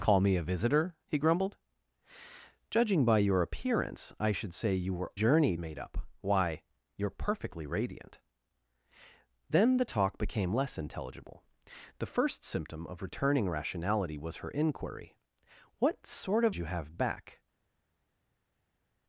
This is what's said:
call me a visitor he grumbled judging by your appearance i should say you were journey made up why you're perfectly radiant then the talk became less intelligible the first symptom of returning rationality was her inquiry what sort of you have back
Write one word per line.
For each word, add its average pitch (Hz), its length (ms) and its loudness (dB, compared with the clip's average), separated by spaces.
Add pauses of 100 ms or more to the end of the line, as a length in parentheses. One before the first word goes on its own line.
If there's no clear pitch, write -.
call 98 180 6
me 95 160 4
a 87 60 2
visitor 117 640 0
he 147 140 -2
grumbled 175 380 2 (1120)
judging 208 340 4
by 110 140 6
your 95 240 4
appearance 120 760 -2
i 107 120 2
should 101 200 -4
say 101 220 0
you 92 220 0
were 87 220 -4
journey 117 420 4
made 80 200 -6
up - 300 -6 (140)
why 95 400 0 (340)
you're 98 140 -2
perfectly - 560 -4
radiant 92 560 -6 (1300)
then 233 260 4
the 247 80 2
talk 98 320 0
became 95 380 0
less 131 240 -2
intelligible - 680 -8 (540)
the 107 100 -4
first - 380 -2
symptom 80 400 -4
of 87 160 -10
returning 120 480 0
rationality 85 680 -2
was 78 220 -8
her - 120 -8
inquiry 78 680 -4 (640)
what - 260 0
sort 226 400 0
of 196 100 0
you 85 100 -4
have 80 300 -4
back - 460 -4 (1700)